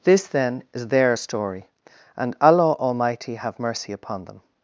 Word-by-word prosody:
This, 190 +1 +6
then, 130 -5 -2
is 120 -1 -8
their 130 -1 +4
story, 95 -4 -6 0.5
and 125 -1 -4
Allah 160 +2 +7
Almighty 120 -1 -2
have 115 +2 -8
mercy 115 -3 -5
upon 100 -1 -10
them!" - - -19
120 Hz, 155 wpm, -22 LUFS, 115-130 Hz, 0.5 s, Allah